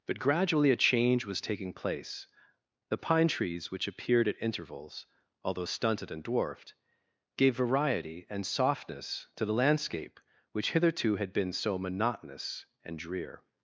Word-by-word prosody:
But -, -, -3 dB
gradually 150 Hz, 0 st, +4 dB
a -, -, +5 dB
change 125 Hz, 0 st, +5 dB
was 100 Hz, -2 st, -3 dB
taking 95 Hz, -4 st, -4 dB
place. -, -, -5 dB, 0.6 s
The -, -, 0 dB
pine 165 Hz, 0 st, +4 dB
trees 85 Hz, -, -2 dB
which 95 Hz, -, -2 dB
appeared 115 Hz, +4 st, +2 dB
at 105 Hz, -, -2 dB
intervals, 105 Hz, -9 st, -6 dB, 0.4 s
although 90 Hz, -, -2 dB
stunted 110 Hz, +4 st, -1 dB
and 80 Hz, -1 st, -8 dB
dwarfed, -, -, -3 dB, 0.6 s
gave 135 Hz, -2 st, +5 dB
variety 125 Hz, -, 0 dB
and 100 Hz, -2 st, -5 dB
softness -, -, -1 dB
to 110 Hz, -, -1 dB
the 105 Hz, -, -1 dB
landscape 135 Hz, -, +1 dB, 0.3 s
which 105 Hz, 0 st, -1 dB
hitherto 165 Hz, -10 st, +3 dB
had 100 Hz, -2 st, -4 dB
been 95 Hz, -2 st, 0 dB
so 95 Hz, +1 st, -1 dB
monotonous 95 Hz, +6 st, -3 dB, 0.2 s
and 80 Hz, -1 st, -9 dB
drear. 85 Hz, +3 st, -7 dB
110 Hz, 145 wpm, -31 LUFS, 95-130 Hz, 0.6 s, a